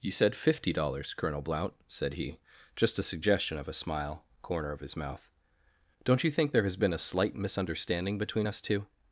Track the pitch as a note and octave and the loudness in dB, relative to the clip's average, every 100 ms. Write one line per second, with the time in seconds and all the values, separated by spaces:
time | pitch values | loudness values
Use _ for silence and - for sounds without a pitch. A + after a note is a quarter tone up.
0 | G2+ - G#2 - - D#3 F#2 D#2+ D2 C#2 | 0 4 4 4 0 2 0 0 0 -2
1 | - - E2 D2 D2+ D#2 F2+ _ _ - | -6 -4 -4 -2 -2 -2 -2 _ _ -4
2 | C#2+ C#2+ B1+ - _ - - - A2+ - | -4 -2 -6 -6 _ -20 -18 2 2 4
3 | - E2 G#2 G2 - D#2 C#2+ - - D2+ | 0 2 4 4 2 -4 -2 -2 0 -2
4 | D2 D#2 _ _ - F2 D2 C#2+ C2+ - | -2 -6 _ _ -4 -2 -2 -6 -8 -6
5 | C#2+ - - _ _ _ _ _ _ _ | -6 -8 -16 _ _ _ _ _ _ _
6 | - B2+ D#3+ D3+ D3 B2 G2+ F#2 G2 E2 | 2 2 2 0 2 2 2 2 2 2
7 | - F2+ G#2 - G2 - F2+ D#2+ - F2 | 0 2 0 0 -2 0 -2 -2 -2 -2
8 | F#2+ G2+ G#2 A2 G#2 - - G#2 G#2 _ | 0 -2 -2 0 0 -2 0 -2 -2 _
9 | _ | _